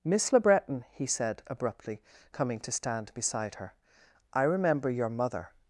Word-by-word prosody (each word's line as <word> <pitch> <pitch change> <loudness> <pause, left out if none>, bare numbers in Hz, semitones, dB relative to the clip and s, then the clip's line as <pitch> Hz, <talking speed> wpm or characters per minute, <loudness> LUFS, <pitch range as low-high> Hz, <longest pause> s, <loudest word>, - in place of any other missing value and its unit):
"Miss 205 +9 +2
Le 255 - +10
Breton," 195 - +4
he 140 - -6
said, 115 -4 -1
abruptly, 110 -1 -6 0.3
coming 120 -3 -3
to 125 - -9
stand 115 -4 -3
beside 110 -3 -2
her, - - -13 0.6
"I 130 - +3
remember 155 -3 +2
your 120 -2 -1
mother." 125 +2 -4
125 Hz, 160 wpm, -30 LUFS, 115-155 Hz, 0.6 s, Le